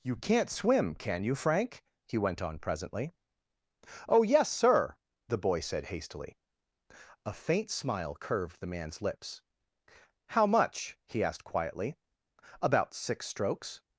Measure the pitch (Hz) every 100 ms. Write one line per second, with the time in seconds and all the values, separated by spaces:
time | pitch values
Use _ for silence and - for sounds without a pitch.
0 | 123 117 - 233 - - 208 262 101 -
1 | - 87 104 139 160 160 247 - _ _
2 | _ 113 98 85 85 80 - 78 85 98
3 | 151 _ _ _ _ _ _ _ - -
4 | - 226 214 294 - - 240 180 78 -
5 | _ _ - 113 95 85 - 82 71 85
6 | - 73 69 _ _ _ _ _ _ -
7 | - - - - - 180 214 - 135 101
8 | 78 - - 110 87 - 90 87 80 -
9 | 101 - - - _ _ _ _ _ -
10 | _ _ _ 233 208 220 135 - - -
11 | _ 113 87 - - 87 82 - 110 -
12 | _ _ _ _ - - 160 127 - -
13 | - 110 - - 104 156 - - _